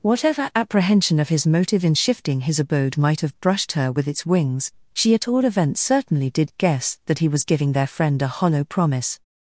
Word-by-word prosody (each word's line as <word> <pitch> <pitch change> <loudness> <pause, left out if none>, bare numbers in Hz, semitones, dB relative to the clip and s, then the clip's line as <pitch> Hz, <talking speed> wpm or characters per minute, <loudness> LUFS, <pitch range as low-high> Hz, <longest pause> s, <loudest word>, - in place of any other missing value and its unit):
Whatever 275 +6 +1
apprehension 200 -6 +3
of 150 - -1
his 155 -4 +1
motive 180 +4 +2
in 160 - +3
shifting 150 - 0
his 155 +4 -1
abode 140 -2 -1
might 150 +1 +1
have 155 -4 -5
brushed 190 -1 0
her 130 -4 -1
with 145 +2 -2
its 145 - -5
wings, 140 -7 0 0.2
she 225 -1 +4
at 225 - 0
all 255 +2 +1
events 190 - +1
certainly 170 - +1
did 150 +3 -2
guess 150 -10 0
that 160 -3 0
he 165 - +1
was 150 -2 0
giving 145 -3 0
their 135 0 0
friend 145 -2 -1
a 140 - 0
hollow 150 0 0
promise. 145 -7 -2
160 Hz, 205 wpm, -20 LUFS, 140-190 Hz, 0.2 s, she